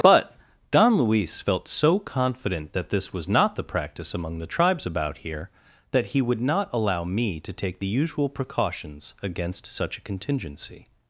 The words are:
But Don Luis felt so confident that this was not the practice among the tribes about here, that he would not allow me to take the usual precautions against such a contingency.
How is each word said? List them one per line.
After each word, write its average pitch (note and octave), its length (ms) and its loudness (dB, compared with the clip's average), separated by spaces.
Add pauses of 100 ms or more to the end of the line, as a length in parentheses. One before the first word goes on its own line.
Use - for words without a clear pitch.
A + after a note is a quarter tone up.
But - 320 8 (360)
Don A3 260 6
Luis A2 440 2
felt - 280 0
so E3+ 320 2
confident A#2 720 -2
that F2+ 180 -4
this F#2+ 220 -2
was E2+ 160 -4
not E3+ 280 2
the F#2 80 -6
practice - 500 -4
among E2 240 -4
the E2 80 -6
tribes F3 400 -2
about E2 320 -4
here, D#2+ 320 -8 (400)
that A#2+ 180 0
he C#3 140 0
would A#2 180 0
not D3+ 320 0
allow G2+ 320 0
me F#2 360 -2
to - 120 -10
take F#2 280 -6
the G2 100 -4
usual C#3+ 400 0
precautions F2+ 840 -4 (100)
against F2+ 480 -4
such - 260 -4
a - 40 -18
contingency. G2 880 -6 (200)